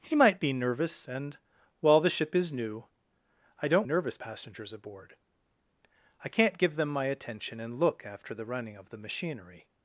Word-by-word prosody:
He 315 - -3
might 225 -10 +8
be 150 -6 +1
nervous, 130 +6 -2
and, 140 +3 -8 0.4
while 155 0 +8
the 180 +3 +3
ship 155 0 -1
is 180 -2 +2
new, 115 -3 -7 0.7
I - - 0
don't - - +4
nervous - - -1
passengers 110 -1 -10
aboard. 105 -2 -16 1.1
I - - -6
can't 220 -5 +3
give 175 -4 +2
them 155 -2 0
my 140 -2 -2
attention 120 -4 -5
and 115 +3 -9
look 170 - +2
after 100 +1 -11
the 115 0 -10
running 120 -3 -7
of 95 -1 -20
the 115 - -13
machinery." 105 - -7
130 Hz, 175 wpm, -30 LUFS, 110-160 Hz, 1.1 s, might